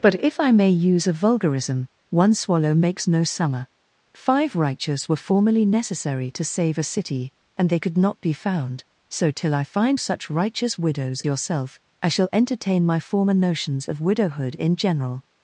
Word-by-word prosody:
But 205 -4 +6
(if 300 - -1
I 285 -6 +4
may 200 -4 +6
use 175 -1 +3
a 185 - +2
vulgarism) 150 - 0 0.2
one 180 +5 +5
swallow 165 -7 +1
makes 175 +4 +1
no 165 -1 +3
summer: 145 -6 -2 0.5
five 275 +2 +1
righteous 145 -2 -2
were 155 -3 -2
formerly 215 +3 +4
necessary 185 - -1
to 170 - -5
save 160 0 -1
a 155 - -1
city, 135 -11 -5 0.2
and 185 -2 +1
they 170 -1 +1
could 180 +1 -3
not 195 +3 +2
be 165 - 0
found; 145 -7 -4 0.2
so, 165 - 0
till 150 +1 -2
I 140 0 0
find 235 - +1
such 190 -7 -4
righteous 215 +9 -1
widows 140 -6 -3
yourself, 140 -1 -3 0.2
I 175 - +2
shall 185 +3 +2
entertain 205 -6 +1
my 165 -1 +2
former 200 +3 0
notions 165 -7 0
of 150 - -5
widowhood 160 - -1
in 170 +2 +1
general. 135 -9 -2
170 Hz, 175 wpm, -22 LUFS, 145-200 Hz, 0.5 s, But